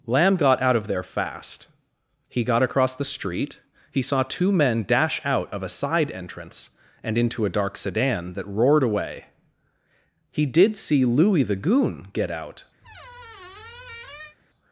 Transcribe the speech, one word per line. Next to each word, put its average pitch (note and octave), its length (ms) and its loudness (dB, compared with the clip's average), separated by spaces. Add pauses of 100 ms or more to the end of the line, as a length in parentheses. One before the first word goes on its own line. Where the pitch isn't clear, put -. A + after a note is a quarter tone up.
Lamb E3 300 4
got C#3 260 4
out B2+ 140 4
of G#2 120 0
there F#2+ 160 0
fast. - 640 -6 (600)
He A#2+ 160 0
got A#2+ 180 2
across B2+ 320 2
the - 100 -4
street. G2 560 -6 (300)
He C3 120 0
saw C3 200 0
two F#3 300 0
men B2 320 4
dash C3 400 0
out A#2+ 280 -2
of G2 100 -4
a F#2 60 -4
side D3 420 0
entrance F2 600 -12 (320)
and A2+ 140 0
into A#2 280 2
a G2 40 2
dark G2 280 -2
sedan F#2+ 580 -2
that F#2 120 -6
roared B2+ 360 4
away. E2+ 440 -2 (1040)
He D3+ 140 0
did E3+ 320 4
see C3+ 280 2
Louis D3+ 380 4
the G2 140 0
Goon G2+ 560 -2
get F#2 180 -2
out. D#2 340 -8 (2000)